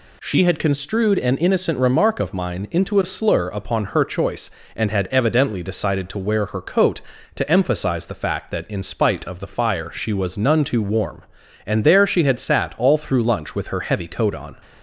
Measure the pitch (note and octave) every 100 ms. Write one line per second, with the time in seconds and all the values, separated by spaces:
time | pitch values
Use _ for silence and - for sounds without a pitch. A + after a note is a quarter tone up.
0 | - - - - F3 E3+ D3+ C#3+ - A3+
1 | A3 G3 B2 C3 F3 F#3 - C#3 B2+ C3
2 | G#3+ G#3+ F2+ F#2+ F2+ F2 G2+ E3+ F#3+ G3+
3 | F#3 - A3 C3+ F2+ - - A2+ G2+ D#3
4 | C3+ - D3 - - - - - G#2+ G#2
5 | F#2+ C3 A#2 A#2+ C3+ G2+ E2+ - G2+ G2
6 | F2+ G#2 F#2+ A2 G2+ G2 - - D#3 -
7 | - - - - C#3 F3+ F#3 G#2+ F#2 E2+
8 | - F#2+ F#2 D2+ - F2 E2 G2+ F#2 -
9 | C3+ F#2+ - F#2 F#2+ - A#2 F2+ D#2+ -
10 | - G2+ F#2 G2+ A#2+ D#3 C#3+ A#2+ G2+ A2
11 | F2+ - - - - - - G#2+ A#2+ G3
12 | G3+ - C#3+ B2+ - C3+ E2+ - B2+ D3+
13 | - C3 A#2 G2 D2+ G#2 - F#2 - A#2+
14 | E2+ - G#2+ E2+ D2 - - -